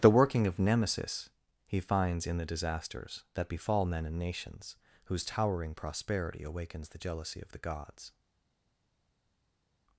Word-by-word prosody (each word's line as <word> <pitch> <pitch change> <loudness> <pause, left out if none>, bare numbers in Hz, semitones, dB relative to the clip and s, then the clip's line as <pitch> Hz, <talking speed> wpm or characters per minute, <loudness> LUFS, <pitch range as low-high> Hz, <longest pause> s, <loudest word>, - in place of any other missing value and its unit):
The 110 -1 +12
working 130 -4 +8
of 90 - -1
Nemesis 105 -2 +3 0.4
he 95 - 0
finds 90 -2 +2
in 85 0 -1
the 85 - -2
disasters 80 -1 -4
that 85 - -2
befall 100 +4 +2
men 80 -2 -1
and 80 +1 -4
nations 90 +1 -5 0.3
whose 90 -2 -1
towering 90 -8 0
prosperity - - -3
awakens 80 0 -7
the 85 - -16
jealousy 80 -2 -5
of - - -15
the - - -13
gods. 75 -3 -8
85 Hz, 140 wpm, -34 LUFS, 80-95 Hz, 0.4 s, The